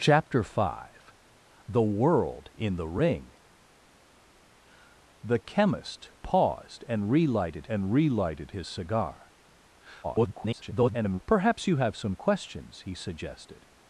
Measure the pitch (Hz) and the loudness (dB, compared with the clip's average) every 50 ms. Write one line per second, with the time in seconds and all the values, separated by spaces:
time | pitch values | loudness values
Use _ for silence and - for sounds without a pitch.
0 | - 156 143 156 - _ - 123 98 - - 117 104 82 57 - - - - - | 6 6 6 6 4 _ 0 0 0 0 0 0 0 0 -2 -8 -14 -18 -20 -20
1 | - - - _ _ _ _ _ _ _ _ - - - 95 120 110 107 104 101 | -20 -20 -20 _ _ _ _ _ _ _ _ -18 -14 -2 2 2 2 2 2 2
2 | 123 160 175 127 90 71 62 78 - - - - 117 104 92 87 82 80 85 - | 2 4 4 4 2 0 -4 -10 -16 -20 -8 -6 -4 -2 -2 -2 -4 -4 0 0
3 | 151 170 110 73 - - - - - - - _ - _ _ _ _ _ _ _ | 0 0 0 -2 -6 -14 -20 -20 -20 -20 -20 _ -20 _ _ _ _ _ _ _
4 | _ _ _ _ _ _ _ - - - _ _ _ - - - - - - - | _ _ _ _ _ _ _ -20 -20 -20 _ _ _ -20 -20 -20 -20 -20 -20 -20
5 | _ _ _ _ - 107 120 113 _ - - 202 208 190 143 - - - - - | _ _ _ _ -2 0 0 0 _ -2 2 2 2 2 2 -2 -6 -14 -16 -16
6 | - - - _ - - - 185 156 98 65 - - - - - - - 117 107 | -18 -20 -20 _ -6 0 2 2 2 2 0 -4 -12 -18 -18 -18 -8 -6 -4 -2
7 | 101 104 127 160 170 147 117 107 90 85 80 - - - 113 101 95 95 110 139 | 0 2 2 4 4 4 2 0 0 -2 -6 -10 -8 -4 -2 -2 0 2 2 4
8 | 160 151 123 104 95 82 78 73 76 - - 98 82 - - - 90 82 110 113 | 4 4 2 0 0 -2 -4 -6 -10 -10 -8 -10 -10 -8 -8 -10 -6 -2 -2 -2
9 | 98 71 67 - - - _ _ _ _ _ _ _ _ _ _ - - - - | -2 -2 -6 -12 -20 -20 _ _ _ _ _ _ _ _ _ _ -20 -20 -20 -10
10 | - - - - 120 92 - - - 202 - - - - - 113 120 123 101 120 | -10 -2 2 2 2 2 0 -6 -6 -6 -6 -6 -8 -6 0 2 2 2 2 0
11 | 107 101 92 92 - - 220 196 175 233 226 - - 196 175 131 131 110 - - | 0 0 -2 -2 2 2 2 4 4 2 2 2 0 0 2 2 2 0 -2 -2
12 | - 104 92 - - - 202 185 - - - 85 - - - - - 98 90 - | -4 -4 -4 0 2 0 0 0 -2 -12 -14 -14 -14 -14 -18 -14 -12 -10 -10 -8
13 | - 104 85 78 82 76 - - - - - - - - - _ _ | -8 -10 -8 -8 -10 -12 -12 -14 -18 -20 -20 -20 -20 -20 -20 _ _